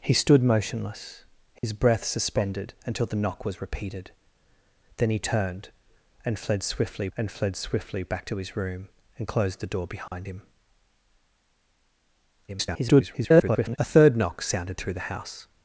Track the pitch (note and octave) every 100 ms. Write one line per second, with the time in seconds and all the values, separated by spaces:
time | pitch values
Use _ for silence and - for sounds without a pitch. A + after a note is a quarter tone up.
0 | - B2+ - C#3+ B2 A2 - A2+ G#2 -
1 | - - - _ _ - A2 G#2 B2+ A2+
2 | - A2+ - - G2 G2 G2 - - A#2
3 | A#2 G#2 G#2 - G#2+ F#2+ F#2+ - G2+ F#2+
4 | F#2 - _ _ _ _ _ _ _ -
5 | A2+ A2 - A2+ F#2+ F2+ - _ _ _
6 | _ _ - G#2+ - G#2 - - A2+ -
7 | G2 - G#2+ - G2+ F#2 - G#2+ - G2+
8 | F2+ F#2 - G2+ F#2 - F#2+ F#2 F#2+ _
9 | _ - A2 A#2+ G2 - G2 F#2+ F2 G2
10 | - F2+ F#2+ F#2+ - _ _ _ _ _
11 | _ _ _ _ _ _ _ _ _ _
12 | _ _ _ _ - G2 - - A#2+ C#3+
13 | - - A2+ E3 - A#2 - - C3 D#3+
14 | D3+ A#2 F2+ - - F#2+ F2 F2+ - F#2
15 | - F#2 - - - _